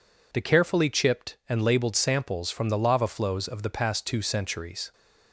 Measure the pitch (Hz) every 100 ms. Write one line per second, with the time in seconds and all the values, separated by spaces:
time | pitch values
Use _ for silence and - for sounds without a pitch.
0 | _ _ _ 120 - 156 175 180 156 -
1 | 135 123 - - - 117 110 123 120 101
2 | - 135 - 90 87 - 113 104 117 127
3 | 113 - 101 95 - 110 104 - 113 107
4 | - 117 - 110 95 - 85 87 - _
5 | _ _ _